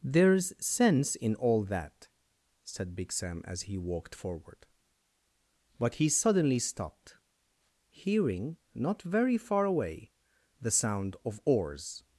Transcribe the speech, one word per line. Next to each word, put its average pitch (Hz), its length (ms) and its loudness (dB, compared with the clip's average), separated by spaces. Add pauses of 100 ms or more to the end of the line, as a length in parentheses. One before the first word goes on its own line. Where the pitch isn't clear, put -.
"There's 180 500 4 (100)
sense 165 520 4
in 110 200 0
all 113 300 2
that," 92 420 -6 (560)
said 90 320 -8
Big 90 160 -6
Sam 87 340 -6
as 90 180 -8
he 98 140 -8
walked 87 380 -6
forward. - 500 -10 (1120)
But 120 180 -2
he 151 160 0
suddenly 156 500 2
stopped, - 580 -8 (720)
hearing, 160 680 -2 (160)
not 143 280 -2
very 226 360 0
far 202 280 0
away, 127 460 -2 (500)
the 117 100 -2
sound 98 440 0 (100)
of 107 200 -6
oars. 80 580 -2 (140)